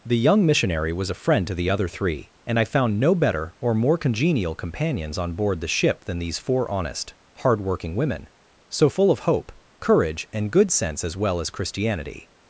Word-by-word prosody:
The 120 0 +1
young 165 - +5
missionary 80 - +2
was 95 +2 -3
a 90 - -9
friend 100 - +2
to 95 - -5
the 90 0 -2
other 100 0 +1
three, 85 -4 -5
and 115 - 0
I 115 - +4
found 115 -4 +1
no 155 +9 +5
better 90 - 0
or 120 -2 +1
more 140 +10 +3
congenial 125 - +1
companions 85 - -4
on 85 -1 -4
board 95 -2 -2
the 85 - -5
ship 80 - +1
than 85 - -5
these 85 -1 -4
four 130 -2 -1
honest, 95 -4 -4 0.2
hard 115 -5 +2
working 90 -4 -4
women, - - -2 0.4
so 155 - +4
full 190 +7 +4
of - - 0
hope, - - 0 0.3
courage 80 0 +2
and 105 -1 -3
good 200 +2 +5
sense 80 - +1
as 90 +1 -5
well 95 -3 -1
as 80 - -3
Christianity. 100 -8 -5
100 Hz, 200 wpm, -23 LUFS, 85-130 Hz, 0.4 s, young